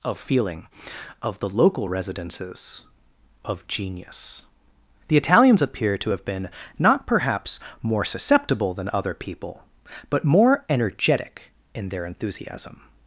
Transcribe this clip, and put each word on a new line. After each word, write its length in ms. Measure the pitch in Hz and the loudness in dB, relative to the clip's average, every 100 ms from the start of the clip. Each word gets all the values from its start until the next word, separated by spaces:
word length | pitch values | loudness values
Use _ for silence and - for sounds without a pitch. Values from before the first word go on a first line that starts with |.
Of 140 | 127 98 | -6 -8
feeling 480 | - 131 101 82 - - - - - - | 0 0 0 -6 -14 -20 -18 -16 -18 -8
of 160 | 113 98 | -8 -4
the 120 | 101 | -4
local 380 | 98 175 180 98 | 4 4 4 -4
residences 1000 | 92 92 90 87 - 92 - - - _ _ _ _ _ _ | -4 -4 -6 -8 -8 -10 -10 -12 -12 _ _ _ _ _ _
of 240 | - 95 - | -8 -8 -6
genius, 760 | - 98 90 - - - - _ _ _ _ _ _ - | -6 -6 -8 -12 -16 -16 -18 _ _ _ _ _ _ 2
the 80 | 151 | 2
Italians 440 | - 185 262 220 | 6 6 8 6
appear 360 | 135 - 107 98 | 4 0 0 0
to 140 | - | -2
have 140 | 95 | -4
been 260 | - 95 95 - - - | -4 -8 -8 -12 -20 0
not 300 | 180 269 - | 2 2 0
perhaps 500 | 226 - 101 - - - - | 0 0 -4 -6 -10 -12 -8
more 220 | 113 107 | -2 0
susceptible 720 | - - - - - 113 98 | -2 -4 2 2 2 0 0
than 160 | 92 95 | -2 -4
other 200 | 101 95 | -2 -2
people, 500 | 85 - - 85 - _ _ - - - | -6 -10 -8 -10 -12 _ _ -20 -20 -4
but 160 | 143 | 0
more 400 | 147 170 240 277 - | 4 6 6 4 0
energetic 800 | 131 107 - - 110 - - - _ _ | 0 0 0 0 0 -2 -16 -20 _ _
in 160 | 117 95 | -10 -6
their 160 | 92 87 | -6 -6
enthusiasm. 760 | 87 104 - - - - 71 - _ | -6 -6 -6 -10 -10 -10 -12 -20 _